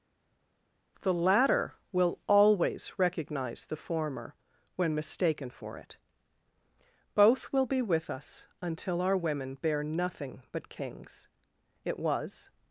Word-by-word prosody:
The 190 Hz, -3 st, +2 dB
latter 190 Hz, +10 st, +4 dB, 0.2 s
will 180 Hz, -2 st, +2 dB
always 205 Hz, -2 st, +5 dB
recognize 155 Hz, -9 st, -1 dB
the 155 Hz, -, -5 dB
former 155 Hz, -2 st, -4 dB, 0.4 s
when 170 Hz, -4 st, +1 dB
mistaken 150 Hz, -2 st, -1 dB
for -, -, -10 dB
it. -, -, -14 dB, 1.2 s
Both 220 Hz, +5 st, +5 dB
will 265 Hz, -1 st, +3 dB
be 260 Hz, +1 st, 0 dB
with 165 Hz, -8 st, 0 dB
us 130 Hz, +3 st, -8 dB, 0.2 s
until 175 Hz, +1 st, -2 dB
our 190 Hz, +1 st, +3 dB
women 145 Hz, -7 st, -2 dB
bear 150 Hz, +1 st, 0 dB
nothing 155 Hz, -4 st, -4 dB
but -, -, -6 dB
kings. -, -, -10 dB, 0.6 s
It -, -, -3 dB
was -, -, -3 dB
170 Hz, 120 wpm, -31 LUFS, 150-190 Hz, 1.2 s, always